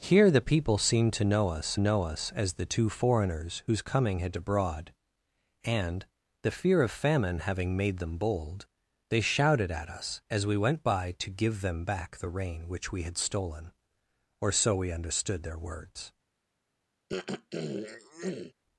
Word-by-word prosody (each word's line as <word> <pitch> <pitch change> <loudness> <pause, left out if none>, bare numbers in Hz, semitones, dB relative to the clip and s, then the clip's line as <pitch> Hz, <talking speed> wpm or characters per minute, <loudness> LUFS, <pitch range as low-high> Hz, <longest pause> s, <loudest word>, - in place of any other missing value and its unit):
Here 195 +2 +9
the - - +7
people 145 -9 +2
seemed 115 0 +4
to 105 - +1
know 105 -1 +3
us 80 +2 -3
know 105 -1 +3
us 80 -1 -4
as 100 -5 -1
the 90 - -5
two 110 +5 +1
foreigners 100 -7 0
whose 110 -3 +1
coming 110 -9 +1
had 90 0 -4
abroad, 90 -3 -2 0.7
and, 95 -5 -2 0.4
the - - +1
fear 180 -2 +4
of 120 - +1
famine 120 - +1
having 90 +1 -2
made 100 -1 0
them 85 -1 -6
bold, 95 -2 -3 0.4
they 115 - +4
shouted 140 - +4
at 80 - -7
us - - -6
as 100 -1 0
we 105 0 +1
went 145 +10 +1
by 90 -2 +1
to 100 - -4
give 110 +1 -1
them 85 -4 -3
back 95 -2 -5
the 90 - -6
rain 85 -2 -7
which 90 -1 -7
we 95 -3 -4
had 85 +2 -8
stolen, 85 -5 -2 0.7
or - - +1
so - - +5
we 90 -2 -2
understood 85 -2 -2
their 80 -1 -9
words. 80 -2 -11
95 Hz, 160 wpm, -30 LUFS, 85-110 Hz, 0.7 s, Here